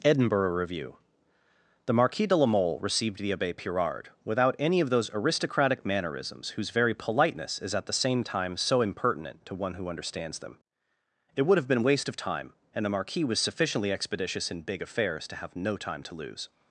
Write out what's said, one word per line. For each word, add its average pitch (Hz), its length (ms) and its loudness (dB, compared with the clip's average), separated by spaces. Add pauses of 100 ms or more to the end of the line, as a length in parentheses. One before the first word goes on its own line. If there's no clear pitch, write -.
Edinburgh 107 500 4
Review. 82 440 -4 (880)
The 127 80 2
Marquis 123 320 4
de 190 100 4
la 147 120 6
Mole 92 340 4
received 101 380 -2
the 101 140 -2
abbe 90 200 -2
Pirard 87 540 -2 (180)
without 123 320 2
any 175 220 2
of 147 100 0
those 117 240 2
aristocratic 135 720 0
mannerisms 85 680 -4
whose 104 200 -6
very 117 240 2
politeness 113 680 -2
is 98 140 -4
at 95 100 -2
the - 80 -6
same 127 300 2
time 90 340 -4
so 127 240 2
impertinent 92 640 -2
to 104 100 -8
one 92 200 -4
who 92 140 -6
understands 82 500 -8
them. - 180 -14 (760)
It 139 80 2
would 180 160 6
have 131 80 -2
been 123 160 4
waste 135 260 4
of 123 60 -6
time, 73 380 -6 (200)
and 110 120 -2
the 101 40 0
Marquis 101 340 -2
was 110 160 0
sufficiently 104 520 0
expeditious 95 580 -4
in 87 120 -6
big 85 200 -6
affairs 82 460 -2
to - 80 -10
have - 200 -12
no 98 220 -2
time 80 260 -8
to 85 120 -14
lose. 71 340 -10 (220)